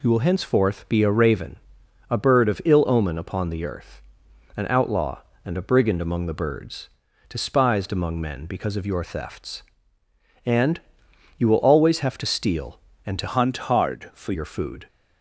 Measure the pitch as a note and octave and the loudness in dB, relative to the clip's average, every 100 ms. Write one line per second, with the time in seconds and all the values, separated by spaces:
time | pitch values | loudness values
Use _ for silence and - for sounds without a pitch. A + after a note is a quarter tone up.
0 | A#2+ A2+ D3 F#3 - A2 F#2+ - - A2 | 2 2 2 0 0 2 2 0 -2 2
1 | G#2 G#2+ A2+ G#2 F2+ C#2 - - _ _ | 2 4 4 4 -2 -14 -20 -20 _ _
2 | _ A#2 C#3 B2+ G#2+ G2 E3 D3+ - A#2+ | _ 0 4 6 4 0 4 4 4 2
3 | F#2+ E2 - F#2+ F2 E2 D2+ - - - | 2 -2 -4 -4 -4 -4 -6 -10 -18 -20
4 | - _ _ - _ - G2+ B2+ - G2+ | -20 _ _ -20 _ -8 -2 0 0 -2
5 | C#2+ - _ _ G2 F2+ - B2+ A2 F2 | -4 -8 _ _ -8 -8 2 2 2 0
6 | E2 F2 E2+ D2+ D#2 C2 - - - _ | -2 -2 -4 -4 -6 -6 -14 -18 -20 _
7 | _ _ _ - - C#3 B2+ G#2+ F#2 F#2 | _ _ _ -10 -2 2 2 0 -2 -4
8 | E2+ E2 D#2 C2 F2 F#2 G#2+ G2+ F#2+ F2+ | -2 -4 -6 -8 -10 -6 -4 -4 -4 -4
9 | E2 - - - - - - _ _ _ | -4 -8 -10 -16 -16 -16 -18 _ _ _
10 | _ _ _ _ - A#2+ C#3 E3+ _ _ | _ _ _ _ 0 2 2 -2 _ _
11 | _ _ _ _ A2+ A2 B2+ D3+ D#3+ D#3+ | _ _ _ _ 2 4 6 6 6 2
12 | C3+ - A2+ - G#2+ D#2 C2 - _ _ | -4 -4 -6 -4 -2 -4 -6 -16 _ _
13 | - G2 G2 B2+ B2 B2+ - A#2+ D#2 B1 | -8 -8 -2 0 0 -2 0 0 0 -4
14 | - - - F2+ D2+ - D2 - - _ | -14 -12 -6 -6 -6 -6 -6 -8 -18 _
15 | _ _ | _ _